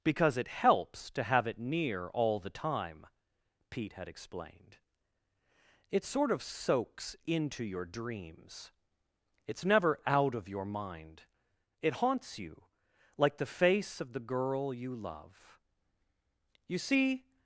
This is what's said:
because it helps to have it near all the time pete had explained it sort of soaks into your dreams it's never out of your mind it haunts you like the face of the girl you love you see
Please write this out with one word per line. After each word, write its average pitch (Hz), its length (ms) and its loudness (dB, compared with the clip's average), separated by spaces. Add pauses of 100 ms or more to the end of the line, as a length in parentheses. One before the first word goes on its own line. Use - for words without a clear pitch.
because 151 340 4
it 123 100 -2
helps - 640 4
to 131 120 -2
have 113 240 4
it 107 120 -6
near 120 500 -2
all 110 300 2
the 92 100 -8
time 90 580 -4 (640)
pete 107 240 -8
had 90 140 -10
explained 90 680 -14 (1120)
it 190 140 2
sort 269 280 2
of 160 100 2
soaks - 760 -2 (100)
into 156 380 -2
your 92 220 -4
dreams 101 880 -10 (760)
it's - 180 -8
never 175 400 4
out 139 300 4
of 95 140 -6
your 98 160 -4
mind 87 580 -8 (580)
it 151 140 2
haunts 254 440 -2
you 82 260 -12 (520)
like 147 200 2
the 147 80 -2
face 180 560 2
of 127 120 -8
the 127 60 -4
girl 131 540 -2
you 123 220 -6
love 87 640 -12 (1080)
you 180 100 -4
see 262 480 2 (200)